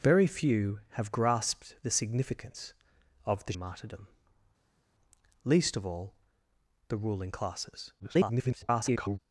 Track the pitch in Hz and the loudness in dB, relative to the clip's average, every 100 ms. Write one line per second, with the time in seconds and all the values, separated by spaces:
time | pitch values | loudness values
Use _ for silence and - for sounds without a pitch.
0 | - 180 185 - 151 110 101 101 - - | 6 6 6 2 2 4 2 -2 -8 -6
1 | 104 120 117 117 - - - - 123 - | -4 0 2 2 0 -6 -12 -10 -2 -2
2 | 107 120 135 - - - - _ _ _ | 0 -2 -2 -6 -10 -16 -18 _ _ _
3 | _ _ - 101 - 92 92 92 - - | _ _ -2 -2 -2 -6 -8 -12 -14 -14
4 | 98 _ _ _ _ _ _ _ _ _ | -18 _ _ _ _ _ _ _ _ _
5 | _ _ _ _ 120 170 - 113 95 87 | _ _ _ _ 4 4 4 -4 -4 -6
6 | 95 _ _ _ _ _ _ _ _ 107 | -10 _ _ _ _ _ _ _ _ -4
7 | 107 98 92 - 95 - - - - _ | -2 -2 -4 -4 -6 -6 -12 -14 -18 _
8 | 98 165 107 117 131 - - 120 107 120 | 0 2 4 2 0 -4 0 0 2 0
9 | - 101 _ | 0 -4 _